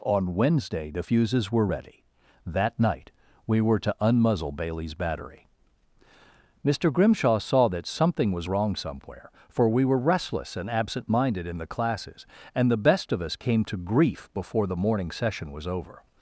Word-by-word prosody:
On 95 -3 +1
Wednesday 105 - +1
the 85 +3 -5
fuses 115 0 +1
were 115 -3 +3
ready. 90 -9 -5 0.4
That - - -1
night - - 0 0.3
we 110 0 +2
were 110 -1 +3
to 105 +2 -2
unmuzzle 110 -9 +3
Bailey's 80 -1 -6
Battery. 85 -2 -7 1.1
Mister 145 +4 +2
Grimshaw 180 - +4
saw 125 +2 +4
that 85 -1 -6
something 160 - +1
was 85 0 -5
wrong 100 +1 0
somewhere, 70 -5 -10 0.2
for 120 -2 +3
we 125 +4 +3
were 130 0 +3
restless 170 +6 -1
and - - -6
absent 115 +2 -3
minded 115 -6 +1
in 85 0 -7
the 80 - -9
classes, 115 0 -5 0.3
and 125 -1 +3
the 115 - +3
best 105 - +3
of - - -1
us - - -4
came 115 -3 +1
to 105 - -6
grief 115 - +1
before 105 +3 -2
the 95 -1 -4
morning 95 -2 -1
session 75 - -4
was 75 +4 -11
over. 90 -1 -7
110 Hz, 170 wpm, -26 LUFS, 90-120 Hz, 1.1 s, Grimshaw